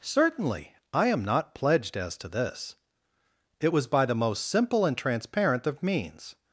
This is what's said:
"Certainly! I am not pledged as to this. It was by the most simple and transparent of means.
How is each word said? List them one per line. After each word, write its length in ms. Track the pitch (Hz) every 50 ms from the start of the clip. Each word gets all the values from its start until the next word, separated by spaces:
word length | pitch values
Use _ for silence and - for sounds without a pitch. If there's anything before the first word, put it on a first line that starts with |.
"Certainly! 720 | - - - 269 320 330 330 285 196 131 104 76 - - _ _ _ _
I 160 | - 143 202
am 160 | 247 233 147 98
not 320 | 104 113 147 - _ _
pledged 400 | - 135 139 160 165 110 - -
as 220 | 104 90 87 -
to 100 | - -
this. 480 | 90 98 113 127 92 - - - - - _ _ _ _ _ _ _ _ _ _ _ _ _ _ _ _ _
It 120 | 151 165
was 160 | 160 151 127
by 180 | 117 - 139 135
the 100 | 123 120
most 320 | 113 117 113 104 - -
simple 380 | - - 208 247 240 - 226 196
and 120 | 160 127
transparent 720 | - - 135 120 113 - - - 208 208 165 127 123 -
of 160 | 156 139 -
means. 540 | - 190 196 147 98 117 - - - - - _ _ _